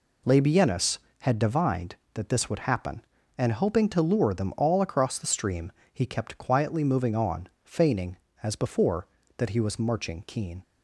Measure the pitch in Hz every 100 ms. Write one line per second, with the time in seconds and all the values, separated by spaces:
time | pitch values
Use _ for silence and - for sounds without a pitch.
0 | _ _ 127 135 143 165 160 90 - -
1 | _ _ - 113 110 135 175 87 87 -
2 | _ - - 127 - 104 - 120 - -
3 | _ _ _ - 120 110 202 226 214 175
4 | 160 208 123 92 95 - 151 185 190 -
5 | 131 - - - 104 87 87 _ _ -
6 | 123 - - - - 131 151 156 143 131
7 | 123 110 107 82 95 _ _ - 160 104
8 | 90 92 _ _ 107 - 123 - 165 82
9 | - _ _ - 113 113 107 - 113 113
10 | - 82 - 120 95 90 - _